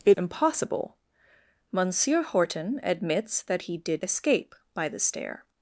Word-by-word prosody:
It 200 -1 +9
impossible. 315 - 0 0.7
Monsieur 195 - +3
Horton 195 - 0
admits 190 +5 0
that 180 -2 -2
he 175 -2 -6
did 160 -1 -3
escape 195 +10 +1 0.2
by - - -2
the - - -10
stair. - - -1
190 Hz, 130 wpm, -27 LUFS, 175-280 Hz, 0.7 s, It